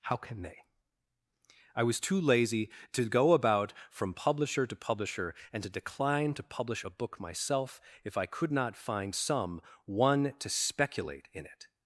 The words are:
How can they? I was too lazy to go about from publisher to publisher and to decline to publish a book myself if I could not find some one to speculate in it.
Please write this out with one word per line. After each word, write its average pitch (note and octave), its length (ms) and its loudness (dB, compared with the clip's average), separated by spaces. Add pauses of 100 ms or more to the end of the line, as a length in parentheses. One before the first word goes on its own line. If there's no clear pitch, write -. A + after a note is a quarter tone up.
How - 160 -2
can A2+ 240 -10
they? - 220 -12 (1120)
I A#2+ 80 2
was A#2 160 2
too F#3+ 200 0
lazy A#2 500 4 (220)
to A#2+ 160 0
go B2+ 260 6
about G#2+ 400 4 (160)
from F#2+ 240 -4
publisher D3 540 0
to A2 80 -6
publisher G2+ 580 -4 (200)
and G#2 100 -6
to G2 60 -8
decline C#3+ 640 -2
to - 100 -8
publish A#2 400 -6
a - 100 -10
book - 300 -8
myself B2+ 600 -4 (240)
if - 120 -6
I F#2+ 80 0
could D#3 280 -4
not B2+ 260 0
find G2+ 360 -4
some F#2 480 -2 (240)
one C3+ 540 4
to - 100 -8
speculate - 840 -4
in - 120 -10
it. - 220 -20 (180)